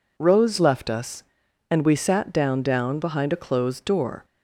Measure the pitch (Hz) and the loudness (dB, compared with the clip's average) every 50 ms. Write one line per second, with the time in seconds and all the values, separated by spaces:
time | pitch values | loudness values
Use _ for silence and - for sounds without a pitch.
0 | _ _ _ _ 151 175 190 214 233 226 208 - 170 147 131 - - 123 113 110 | _ _ _ _ 4 4 6 6 4 2 2 2 2 2 2 2 -4 -6 -6 -6
1 | - - - - _ _ _ _ _ _ _ _ _ _ 165 160 147 156 151 143 | -6 -10 -14 -16 _ _ _ _ _ _ _ _ _ _ -2 2 4 2 2 2
2 | - - 185 202 - - - 165 143 135 131 135 127 139 131 127 120 127 143 156 | 2 0 0 0 -2 -2 -2 -2 0 0 -2 -2 0 0 0 0 0 -2 -4 -4
3 | 160 170 151 147 139 143 - - - - 135 127 123 127 127 - _ - 202 180 | -4 -4 -4 -4 -2 -2 -4 -6 -4 -2 -2 0 0 -2 -4 -6 _ -2 -2 -2
4 | 131 110 - - - _ _ _ | -2 -4 -6 -12 -18 _ _ _